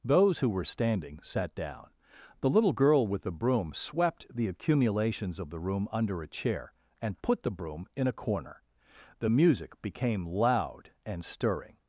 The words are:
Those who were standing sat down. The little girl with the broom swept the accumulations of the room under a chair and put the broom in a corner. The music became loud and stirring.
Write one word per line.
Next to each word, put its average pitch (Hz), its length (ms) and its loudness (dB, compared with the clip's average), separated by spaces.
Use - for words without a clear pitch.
Those 175 360 4
who 127 120 2
were 92 140 0
standing 85 600 -2
sat 92 320 -4
down. 76 340 -8
The 135 80 2
little 202 220 4
girl 139 340 4
with 98 180 -2
the 95 80 -2
broom 92 420 0
swept - 600 -4
the 120 140 -2
accumulations 107 920 0
of 80 100 -6
the 82 100 -8
room 98 320 -2
under 101 300 -2
a 78 60 -8
chair 87 460 -4
and 107 200 -6
put 247 220 -2
the 117 80 -2
broom 85 440 -8
in 131 120 -2
a 120 60 -2
corner. - 480 -4
The 113 100 0
music 117 540 4
became 101 460 -2
loud 98 640 0
and 90 180 -6
stirring. - 520 -4